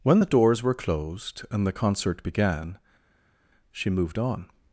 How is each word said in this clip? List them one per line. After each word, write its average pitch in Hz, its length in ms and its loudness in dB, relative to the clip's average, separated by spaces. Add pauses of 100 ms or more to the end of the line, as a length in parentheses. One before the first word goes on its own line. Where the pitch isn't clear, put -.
When 156 160 6
the 214 80 4
doors 117 380 4
were 127 120 0
closed, 80 760 -6
and 104 160 0
the 92 60 -2
concert 98 520 -2
began, 87 580 -2 (920)
she - 200 -4
moved 90 260 0
on. 110 320 -4 (240)